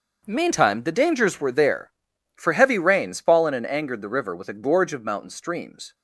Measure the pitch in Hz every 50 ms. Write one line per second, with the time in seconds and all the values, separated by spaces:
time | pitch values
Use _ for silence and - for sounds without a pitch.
0 | _ _ _ _ _ 208 202 269 339 349 - - 143 104 101 113 120 165 160 214
1 | 285 349 320 240 233 175 - - 147 131 123 147 151 131 90 60 - _ _ _
2 | _ _ _ _ _ _ _ _ - 175 151 180 262 262 254 196 156 180 196 180
3 | 117 92 90 - _ - 165 165 165 156 139 120 113 117 139 151 156 127 123 107
4 | 98 101 113 139 123 98 87 87 98 - 104 104 104 135 160 185 180 156 151 127
5 | 107 110 104 95 - - - - - 165 175 151 - - - - - - _ _